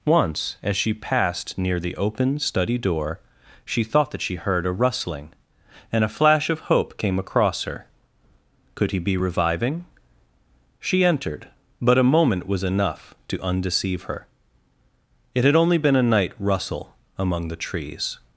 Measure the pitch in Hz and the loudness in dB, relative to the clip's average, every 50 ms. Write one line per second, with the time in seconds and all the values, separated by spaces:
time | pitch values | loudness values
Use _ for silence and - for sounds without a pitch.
0 | _ 147 165 170 113 82 78 - - - - - - 101 98 - - 113 107 - | _ 4 4 4 4 2 -2 -6 -8 -8 -10 -6 -4 -2 -2 0 -2 -2 -4 -4
1 | - - 131 123 98 90 87 - - - - - 92 92 90 87 85 87 - - | -4 -2 0 0 0 0 -2 -6 -12 -10 -6 -4 -2 0 0 -2 -2 -4 -4 -2
2 | 98 107 107 - 131 131 143 147 - - - 101 90 104 120 120 117 98 85 80 | -4 -4 0 0 0 0 0 -2 -4 -2 -2 -2 0 0 -2 -2 0 0 0 0
3 | 76 76 82 - _ _ _ _ _ - - - _ - - 123 110 - - 151 | -2 -4 -6 -8 _ _ _ _ _ -20 -20 -20 _ -4 -2 -2 -2 2 2 0
4 | 147 - - - - - 92 87 - 101 92 90 85 90 90 98 123 127 120 - | 0 0 -4 -8 -6 -6 -8 -4 -2 0 0 0 0 -2 0 0 0 0 0 -4
5 | - 87 80 71 76 78 - _ _ _ _ _ _ _ - - - _ - 113 | -6 -6 -8 -8 -12 -16 -20 _ _ _ _ _ _ _ -20 -20 -10 _ 0 0
6 | 107 107 - - 151 151 156 151 143 - 160 156 - - 165 113 85 - - - | 0 0 0 2 4 4 4 4 2 -4 -4 -6 0 0 2 2 2 -2 -6 -4
7 | - 101 92 92 92 - - 127 107 95 87 - - 78 73 - - _ _ _ | -2 -2 0 -2 -4 0 2 2 2 2 0 -4 -8 -8 -10 -12 -14 _ _ _
8 | _ _ _ _ _ _ _ _ _ _ _ _ _ _ _ - 107 92 101 92 | _ _ _ _ _ _ _ _ _ _ _ _ _ _ _ -2 -2 0 0 -2
9 | 85 98 95 90 92 90 82 92 85 82 85 82 113 127 156 175 175 - _ _ | -2 0 0 0 -2 0 0 0 0 0 0 0 -2 -4 -4 -6 -10 -16 _ _
10 | _ _ _ _ _ _ _ _ _ _ _ _ _ _ _ _ - - - 185 | _ _ _ _ _ _ _ _ _ _ _ _ _ _ _ _ -4 -2 2 4
11 | 180 180 160 135 - 87 73 - - - _ _ _ _ _ _ 120 120 123 131 | 4 4 2 2 -2 -6 -6 -6 -12 -20 _ _ _ _ _ _ 2 4 6 6
12 | 123 127 147 165 165 131 101 90 - 90 98 90 95 92 95 98 101 85 - - | 6 6 6 6 4 4 2 0 0 -2 -2 0 0 0 0 0 0 0 -2 -6
13 | - - - _ _ - - - - 92 92 92 90 92 - - - 95 92 85 | -14 -20 -20 _ _ -6 -6 -4 -2 -2 -2 0 -2 -2 -2 -2 -2 -2 -4 -4
14 | - - 73 - - _ _ _ _ _ _ _ _ _ _ _ _ _ _ _ | -6 -8 -10 -10 -10 _ _ _ _ _ _ _ _ _ _ _ _ _ _ _
15 | _ _ _ _ _ _ _ 127 120 139 143 160 170 175 175 165 147 147 135 131 | _ _ _ _ _ _ _ 2 2 4 4 4 4 4 2 2 2 2 2 4
16 | 123 117 113 104 92 - - - 98 101 98 92 - - 80 71 - - _ _ | 4 4 4 2 2 0 -4 -4 0 0 0 0 -2 -6 -6 -8 -8 -12 _ _
17 | _ _ _ - 95 92 87 85 85 80 82 - - - - 85 73 73 - - | _ _ _ -2 0 0 0 -2 -2 -6 -6 -8 -8 -6 -6 -6 -6 -8 -8 -8
18 | - - - - _ _ _ | -8 -10 -10 -14 _ _ _